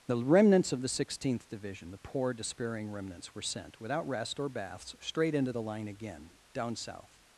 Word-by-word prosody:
The 125 Hz, -2 st, +2 dB
remnants 180 Hz, -, +8 dB
of 130 Hz, -, -2 dB
the 130 Hz, -, -2 dB
Sixteenth 130 Hz, -1 st, -1 dB
Division, 100 Hz, -6 st, -11 dB
the 100 Hz, -, -14 dB
poor, 130 Hz, 0 st, -2 dB
despairing 110 Hz, 0 st, -5 dB
remnants, 95 Hz, -3 st, -10 dB
were -, -, -10 dB
sent, -, -, -5 dB
without -, -, -3 dB
rest -, -, -3 dB
or 140 Hz, 0 st, -2 dB
baths, 115 Hz, -8 st, -9 dB
straight 160 Hz, -1 st, 0 dB
into 130 Hz, -3 st, +1 dB
the 120 Hz, -2 st, -4 dB
line 110 Hz, -1 st, -6 dB
again, 100 Hz, -6 st, -12 dB, 0.2 s
down 115 Hz, -1 st, -4 dB
south. -, -, -10 dB
115 Hz, 185 wpm, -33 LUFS, 105-135 Hz, 0.2 s, remnants